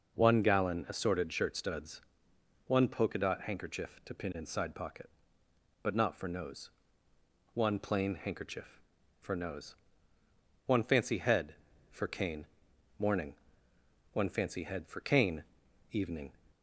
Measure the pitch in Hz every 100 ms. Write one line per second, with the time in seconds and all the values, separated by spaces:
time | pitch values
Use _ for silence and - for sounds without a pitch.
0 | _ - 113 113 104 98 92 85 - -
1 | 113 90 82 - 87 - 98 78 76 -
2 | - _ _ _ _ _ - 131 127 -
3 | 113 101 95 87 - 95 87 - 85 -
4 | - - 101 82 80 - 82 - 85 -
5 | - _ _ _ _ _ _ _ 110 101
6 | 104 - 90 90 73 - - _ _ _
7 | _ _ _ _ _ 120 107 101 - 104
8 | 98 85 104 85 82 - - - _ _
9 | _ _ - 92 87 73 - - _ _
10 | _ _ _ _ _ _ - 123 110 131
11 | - 104 - 104 76 - _ _ _ -
12 | 101 - 95 78 78 _ _ _ _ _
13 | 104 98 73 - _ _ _ _ _ _
14 | _ - 98 - 92 - 80 95 - -
15 | - 143 101 78 - _ _ _ _ 110
16 | 90 80 69 - _ _